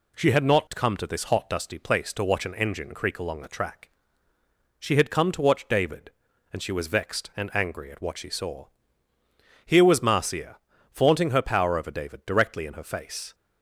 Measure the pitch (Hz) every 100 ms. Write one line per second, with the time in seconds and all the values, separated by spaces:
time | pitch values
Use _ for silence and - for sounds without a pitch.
0 | _ - 151 131 135 147 - - 120 98
1 | 85 85 - 110 - 87 - 85 - 104
2 | - - 95 92 92 92 110 92 71 -
3 | 101 - 87 78 65 - 85 - _ _
4 | _ _ _ _ _ _ _ _ - 143
5 | 147 - 175 175 139 135 - 107 87 -
6 | - _ _ _ _ 101 - 92 82 104
7 | - - - - 98 101 90 80 69 69
8 | 87 - 78 - 90 69 67 _ _ _
9 | _ _ _ _ _ _ - 165 180 143
10 | 117 101 - 85 - - _ _ _ -
11 | 135 160 165 131 - 107 90 85 78 78
12 | 73 - - 95 110 101 78 76 78 92
13 | - - - _ _ _